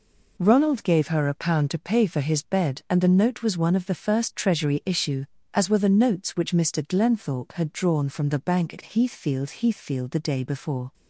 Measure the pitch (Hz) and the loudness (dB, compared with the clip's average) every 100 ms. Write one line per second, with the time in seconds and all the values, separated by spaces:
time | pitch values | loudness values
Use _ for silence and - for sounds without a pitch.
0 | _ _ _ _ 180 254 302 262 - 165 | _ _ _ _ 4 4 4 0 2 2
1 | 151 160 143 143 175 160 143 160 - 233 | 2 0 -2 -2 0 0 0 -4 -2 0
2 | 214 151 139 151 - 190 160 135 _ 180 | 2 0 -2 -2 -2 -2 -2 -4 _ 2
3 | 180 185 226 233 226 180 165 190 180 175 | 4 4 2 0 -4 0 0 0 -2 -6
4 | - 214 226 - 202 160 151 143 - 180 | -2 -2 -2 -2 -2 0 0 -2 -2 -4
5 | - 135 139 - _ - 180 208 196 196 | -2 -4 -6 -16 _ -2 0 2 4 4
6 | 247 185 - - 165 170 165 - 147 190 | 2 0 -4 -4 0 0 0 -2 -2 0
7 | 233 226 - 127 120 - 160 - 185 156 | 2 0 -2 -6 -6 -6 -6 -2 0 0
8 | 143 - 143 143 180 180 165 - - 220 | -2 -2 -2 -2 0 -2 -2 -8 -4 -2
9 | 247 - 156 135 139 - 240 - - 135 | -2 -2 -4 -2 -4 -2 -2 -2 -6 -6
10 | 123 156 156 135 127 139 - 131 127 _ | -2 -4 -2 -4 -4 -6 -4 -6 -8 _